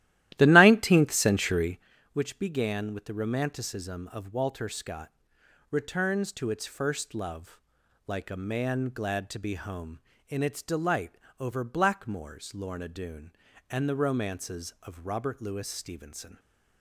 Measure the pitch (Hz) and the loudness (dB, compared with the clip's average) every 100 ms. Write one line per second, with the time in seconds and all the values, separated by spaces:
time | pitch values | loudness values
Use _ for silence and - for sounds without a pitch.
0 | _ _ _ - 143 170 202 220 - 175 | _ _ _ 6 10 12 12 8 8 6
1 | 147 - 110 98 - 90 82 90 _ _ | 6 4 4 4 2 0 0 -4 _ _
2 | _ 139 135 - 196 143 110 104 107 101 | _ -6 -6 -4 -4 0 0 -2 -4 -8
3 | - 104 107 127 143 - 117 101 90 90 | -8 -4 -2 -2 -2 -4 -8 -8 -8 -10
4 | 90 113 98 113 135 - 107 - - 80 | -10 -12 -8 -4 -4 -4 -8 -8 -10 -12
5 | 78 _ _ _ _ _ _ 147 143 180 | -12 _ _ _ _ _ _ -4 -2 -2
6 | 190 196 202 - 117 110 - - 143 147 | 0 0 -4 -4 -4 -4 -8 -4 -4 -2
7 | - 113 92 82 87 - _ _ _ _ | -6 -6 -6 -8 -14 -20 _ _ _ _
8 | - 98 - 92 98 113 127 127 131 123 | -6 -6 -6 -8 -4 -2 -2 -2 -4 -4
9 | 101 101 98 110 104 95 101 90 82 82 | -2 -2 -4 -8 -6 -6 -6 -8 -10 -14
10 | _ _ _ 139 143 - - 160 170 147 | _ _ _ -2 -2 -4 -6 -2 0 -2
11 | 85 _ - _ 131 123 120 160 190 196 | -4 _ -20 _ -6 -4 -4 0 0 0
12 | 120 98 76 73 - 101 95 90 87 90 | -6 -8 -8 -14 -12 -8 -6 -6 -8 -8
13 | 87 78 80 _ - - _ 127 143 139 | -8 -10 -16 _ -20 -20 _ -2 -2 0
14 | 143 131 101 92 - 87 85 - - 85 | 2 0 -2 -6 -8 -10 -12 -14 -16 -12
15 | 87 107 135 120 107 101 98 - - 85 | -6 -4 -4 -6 -8 -6 -8 -10 -10 -12
16 | 73 - 82 85 _ _ _ _ | -14 -16 -18 -20 _ _ _ _